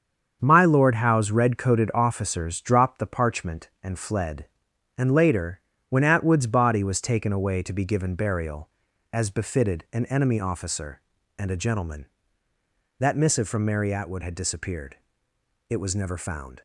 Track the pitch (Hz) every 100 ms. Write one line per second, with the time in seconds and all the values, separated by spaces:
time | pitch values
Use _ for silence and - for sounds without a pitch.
0 | _ _ _ _ 127 165 180 147 131 113
1 | 120 113 104 110 123 120 127 113 107 117
2 | 120 - 98 90 82 85 - 123 127 -
3 | 107 - 120 - 90 80 - _ 95 90
4 | - 104 82 71 - _ _ _ _ -
5 | 127 143 165 110 85 92 _ _ _ 131
6 | 147 165 160 160 120 123 120 110 98 95
7 | - 113 107 98 98 92 90 92 95 104
8 | 92 90 104 90 80 76 76 _ _ _
9 | _ 117 107 113 104 135 107 85 - 117
10 | 120 135 135 110 95 90 85 - 73 71
11 | _ _ _ - 98 92 117 107 85 73
12 | 67 _ _ _ _ _ _ _ _ _
13 | 131 131 156 - 107 107 107 104 104 98
14 | 87 90 85 85 92 85 - 85 69 -
15 | _ _ _ _ _ _ _ 113 95 98
16 | 95 87 - 78 67 64